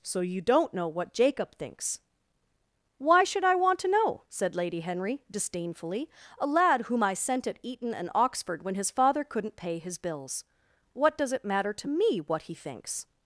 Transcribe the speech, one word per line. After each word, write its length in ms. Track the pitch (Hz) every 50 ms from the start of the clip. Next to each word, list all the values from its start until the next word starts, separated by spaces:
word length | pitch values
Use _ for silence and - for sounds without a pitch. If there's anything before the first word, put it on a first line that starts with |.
"So 200 | _ - - 185
you 200 | 180 180 - 190
don't 320 | 160 - 247 311 339 - -
know 140 | 180 175
what 260 | 165 156 175 175 - _
Jacob 420 | - 240 285 285 - 185 - _
thinks?" 440 | _ 151 110 - - - - - - _ _ _ _ _ _ _ _ _ _ _ _ _ _ _ _ _ _ _
"Why 260 | _ 269 302 339 359 381
should 200 | - - 403 359
I 120 | 370 370
want 240 | 359 370 370 381 370
to 80 | -
know?" 360 | 370 392 427 440 - - - _ _
said 260 | - - 196 180 -
Lady 240 | 175 175 175 175 170
Henry, 400 | 160 180 175 180 185 202 262 285 _ _
disdainfully. 800 | 196 208 - - - 175 170 170 165 - - 165 185 233 311 _ _ - - - - -
"A 80 | 269
lad 360 | 285 285 330 359 349 294 247 233
whom 200 | - 240 240 208
I 100 | 196 190
sent 340 | - - - 254 262 -
at 120 | 226 - _
Eton 320 | - 233 254 _ 247 233 220
and 160 | - 175 170 -
Oxford, 480 | - 240 262 - - - - 170 151 170
when 120 | 190 196
his 160 | 196 196 -
father 320 | _ - 262 269 277 294 285
couldn't 320 | _ - 226 202 214 _
pay 240 | - - 180 170 170
his 180 | 156 180 175
bills 480 | - - 175 160 143 135 131 - - - _ _ _ _ _ _ _ _ _ _
what 240 | 240 285 311 302
does 140 | - 294 247
it 140 | 262 - -
matter 280 | 208 190 196 196 202 214
to 140 | - -
me 320 | 285 294 339 427 466 269 180
what 240 | 151 - 160 156 -
he 100 | - 170
thinks?" 520 | - - 147 127 104 - - - - - _ _ _ _